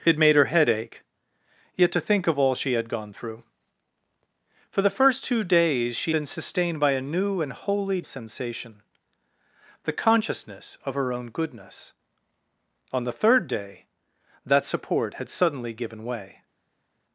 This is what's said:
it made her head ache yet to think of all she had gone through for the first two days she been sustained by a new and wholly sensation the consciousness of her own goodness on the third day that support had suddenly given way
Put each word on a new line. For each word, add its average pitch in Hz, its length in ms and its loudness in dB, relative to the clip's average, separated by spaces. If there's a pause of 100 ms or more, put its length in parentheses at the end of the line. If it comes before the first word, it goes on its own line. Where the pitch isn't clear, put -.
it 160 140 4
made 151 180 4
her 143 100 6
head 143 220 2
ache 113 360 -4 (720)
yet 175 160 4
to 170 100 0
think 196 260 0
of 151 100 2
all 135 160 4
she 127 200 -2
had 113 160 0
gone 107 220 -6
through 113 300 -10 (1300)
for 196 140 0
the 196 60 4
first 262 340 4
two 233 200 0
days 160 520 2
she - 180 -2
been 156 140 0
sustained 170 540 -2
by 143 120 2
a 135 100 0
new 180 400 -2
and 135 120 -4
wholly 196 500 -2
sensation 117 760 -8 (1080)
the 151 80 -2
consciousness 151 920 0
of 131 100 -4
her 131 180 -2
own 123 160 -6
goodness 123 640 -6 (1000)
on 123 120 -2
the 120 140 -6
third 220 280 4
day 101 380 -6 (600)
that 139 220 4
support 120 480 -2
had 120 140 -8
suddenly 135 440 0
given 110 320 -8
way 110 360 -8 (760)